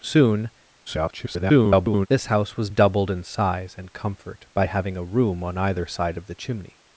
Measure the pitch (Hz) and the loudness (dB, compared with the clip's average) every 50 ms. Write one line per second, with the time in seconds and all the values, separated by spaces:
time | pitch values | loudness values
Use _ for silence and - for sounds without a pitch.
0 | - - - 156 139 113 107 104 110 117 _ _ _ _ _ _ _ - - - | -10 2 4 4 6 6 4 0 -2 -6 _ _ _ _ _ _ _ -8 -4 -4
1 | 80 82 - - - - - 87 92 98 151 135 110 101 98 95 90 113 104 101 | -4 -4 -6 -8 -12 -8 -6 -2 2 4 6 6 6 6 6 4 4 4 2 2
2 | 95 - 135 131 - - 110 104 101 - - - 110 98 98 113 104 98 95 104 | 2 2 0 0 0 0 0 0 0 -2 -4 -6 -6 -2 2 4 4 4 4 2
3 | 98 92 98 90 90 - - - 104 92 90 90 92 92 - - 92 92 _ - | 0 0 -2 -6 -6 -8 -4 -2 -2 -2 -2 -4 -8 -12 -14 -16 -16 -16 _ -8
4 | - 107 98 - - 104 98 - - _ _ 98 95 90 101 98 92 98 92 92 | -6 -6 -6 -6 -12 -16 -16 -16 -20 _ _ 0 0 0 0 -2 -4 -2 -6 -6
5 | 87 87 98 123 127 107 90 87 90 90 87 92 95 98 95 90 87 - - - | -8 -2 0 2 2 2 0 -2 -6 -6 -4 -2 -2 -2 -2 -2 -4 -6 -4 -4
6 | 87 85 85 85 92 - 87 - - - 123 104 87 - _ _ _ _ _ | -4 -4 -4 -6 -10 -12 -14 -12 -8 -8 -8 -8 -8 -14 _ _ _ _ _